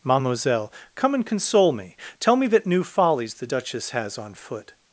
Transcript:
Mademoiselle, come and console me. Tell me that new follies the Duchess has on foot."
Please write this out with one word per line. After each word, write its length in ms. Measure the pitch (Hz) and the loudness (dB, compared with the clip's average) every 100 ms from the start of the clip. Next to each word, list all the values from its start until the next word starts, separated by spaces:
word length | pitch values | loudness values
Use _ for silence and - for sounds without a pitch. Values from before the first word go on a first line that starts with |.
Mademoiselle, 680 | 131 131 131 120 139 117 107 - - | 2 0 0 -2 0 -2 -4 -14 -20
come 180 | - 269 | -2 0
and 120 | 277 | 0
console 460 | 226 208 - 214 185 | -2 -4 2 4 4
me. 240 | 120 92 - - - | 2 -10 -18 -20 -2
Tell 160 | - | 2
me 120 | 254 262 | 2 4
that 180 | 220 | 2
new 180 | 185 180 | 2 0
follies 520 | 170 - 175 143 113 | 0 2 2 2 -4
the 120 | - | -10
Duchess 460 | 123 131 - 120 - | -6 -6 -4 -10 -6
has 260 | 123 104 - | -6 -6 -10
on 160 | 104 | -14
foot." 400 | 95 - 113 - _ _ | -16 -12 -12 -14 _ _